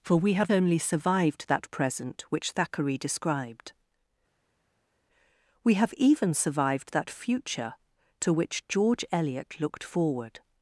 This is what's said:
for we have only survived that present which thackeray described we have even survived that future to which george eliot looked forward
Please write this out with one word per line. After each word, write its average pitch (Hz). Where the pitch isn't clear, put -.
for 175
we 196
have 202
only 185
survived 175
that 147
present 127
which -
thackeray 143
described 135
we 226
have 220
even 254
survived 139
that -
future -
to 175
which -
george 220
eliot 147
looked -
forward 135